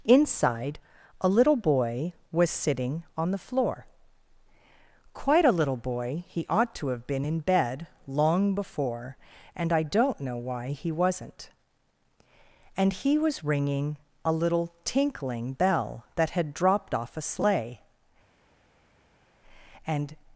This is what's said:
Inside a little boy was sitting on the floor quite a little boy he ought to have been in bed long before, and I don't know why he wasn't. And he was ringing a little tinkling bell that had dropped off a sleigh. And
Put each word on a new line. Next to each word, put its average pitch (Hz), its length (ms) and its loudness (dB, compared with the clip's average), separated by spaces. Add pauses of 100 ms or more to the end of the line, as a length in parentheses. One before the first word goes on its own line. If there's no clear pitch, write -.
Inside 151 720 4 (420)
a 185 80 4
little 247 260 6
boy 135 580 0 (180)
was 165 180 2
sitting 139 540 -2 (140)
on 165 140 -2
the 196 60 -2
floor 233 480 -4 (1300)
quite 311 300 2
a 277 80 6
little 143 260 0
boy 123 520 -4
he - 200 -4
ought 220 240 0
to - 140 -6
have 120 180 -4
been 139 200 -4
in 160 160 -2
bed 147 480 0 (180)
long 165 480 2
before, 127 640 -6 (400)
and 170 160 -2
I 160 100 2
don't 208 380 0
know 127 160 -6
why 123 320 -6
he 151 240 -4
wasn't. - 580 -4 (1300)
And 190 160 4
he 285 260 0
was 302 240 0
ringing 143 540 0 (280)
a 165 80 2
little 170 400 0 (120)
tinkling 131 680 -2
bell 123 500 0 (100)
that 160 160 0
had 156 240 -2
dropped 190 400 0
off 117 220 -6
a 151 60 -6
sleigh. 123 580 -2 (2000)
And 147 300 -2 (200)